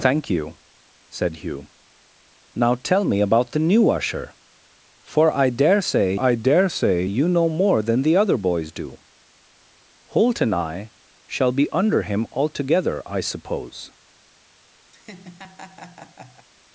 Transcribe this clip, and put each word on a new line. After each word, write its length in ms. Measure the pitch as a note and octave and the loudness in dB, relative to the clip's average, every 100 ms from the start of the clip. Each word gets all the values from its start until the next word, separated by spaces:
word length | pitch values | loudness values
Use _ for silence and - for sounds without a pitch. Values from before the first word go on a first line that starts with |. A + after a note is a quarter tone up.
"Thank 300 | B2+ D3+ - | 2 0 -2
you," 260 | F2 D2+ - _ _ _ _ _ | -4 -4 -12 _ _ _ _ _
said 360 | - F2 D#2+ | -4 -4 -4
Hugh. 220 | E2+ C#2 C#2 _ _ _ _ _ _ _ _ | -8 -8 -12 _ _ _ _ _ _ _ _
"Now 180 | A#2 A#2+ | -2 0
tell 300 | B2 - F#3+ | 0 0 0
me 180 | F3+ G2+ | 0 0
about 300 | G2+ A2+ B2 | 2 2 2
the 80 | D#3 | 0
new 280 | D#3+ G#3+ F3+ | 2 4 2
usher; 420 | E2+ - D2+ A#1 - _ _ _ _ _ _ | 2 -4 -6 -10 -16 _ _ _ _ _ _
for 280 | - - D#3+ | -4 2 2
I 200 | - C3+ | 4 0
dare 280 | A#2+ D3 G3+ | 2 2 2
say 360 | - B2 F#2+ G2 | 2 0 2 2
I 220 | B2+ A#2+ | 0 2
dare 300 | A#2+ D#3+ F#3+ | 2 2 2
say 380 | - A2+ F2+ | 0 0 2
you 240 | F#2 G#2 E3+ | 0 0 2
know 200 | F3+ E3 | 2 0
more 320 | D#3+ G3+ B2 | 0 2 2
than 220 | G#2+ A#2 | 2 0
the 140 | D3 F3 | 2 2
other 200 | G#3 C3 | 2 0
boys 360 | F#2+ E2+ D#2+ | 0 0 -4
do. 260 | - D2 - _ _ _ _ _ _ _ _ _ _ _ | -8 -12 -12 _ _ _ _ _ _ _ _ _ _ _
Holt 340 | D#3+ A#3+ - | 0 2 2
and 120 | A#2 | 0
I 380 | F2 E2 E2+ A2 _ _ _ _ | 0 -2 -6 -10 _ _ _ _
shall 260 | - B2+ | 0 0
be 180 | B2+ C#3+ | 2 0
under 320 | D3+ G#3+ C3+ | 0 0 0
him 240 | F2+ G#2 A2+ | 0 -2 -2
altogether, 720 | B2+ D3+ - C3+ F3 C3 D2 - | -2 -4 -4 0 0 0 -4 -6
I 140 | G2 | -6
suppose." 720 | - E2+ - D2+ B1 - - _ _ _ _ _ _ _ _ _ _ - - F3+ F3+ - F#3 - F3 - F3 - E3 - - - _ _ _ | -6 -10 -8 -8 -8 -14 -20 _ _ _ _ _ _ _ _ _ _ -20 -20 -20 -20 -20 -20 -20 -20 -20 -20 -20 -20 -20 -20 -20 _ _ _